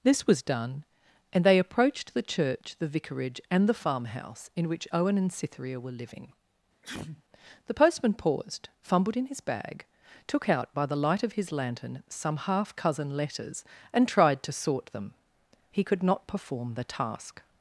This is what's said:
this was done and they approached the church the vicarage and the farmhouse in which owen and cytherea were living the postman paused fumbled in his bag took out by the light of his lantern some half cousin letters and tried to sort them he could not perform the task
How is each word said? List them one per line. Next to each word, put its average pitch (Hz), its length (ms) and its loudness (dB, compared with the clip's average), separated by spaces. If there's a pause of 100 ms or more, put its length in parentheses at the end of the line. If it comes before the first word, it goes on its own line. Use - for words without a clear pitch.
this 269 220 4
was 185 160 4
done 127 420 -4 (480)
and 180 120 4
they 190 160 8
approached - 560 0
the 240 80 0
church - 560 -2
the 165 80 -2
vicarage 131 520 -6 (120)
and 190 180 6
the 233 40 2
farmhouse 120 800 -4
in 170 120 -2
which 165 240 -6
owen 190 260 2
and 185 140 0
cytherea 131 480 -8
were 127 120 -10
living 120 400 -12 (1300)
the 226 80 -4
postman 277 400 4
paused - 540 -2 (120)
fumbled 190 360 2
in 254 100 -4
his 277 160 -12
bag - 440 -8 (420)
took - 220 -2
out 139 260 0
by 143 100 2
the 143 100 -4
light 151 280 2
of 214 100 -4
his 190 180 -2
lantern 127 560 -6
some 151 300 -4
half 196 380 -2
cousin 143 420 -2
letters - 480 -8 (260)
and 247 160 4
tried 151 360 6
to 143 100 -6
sort - 380 -2
them 101 220 -10 (560)
he 196 140 -2
could 185 200 0
not - 240 2
perform 120 460 -6
the 120 100 -6
task - 580 -8 (180)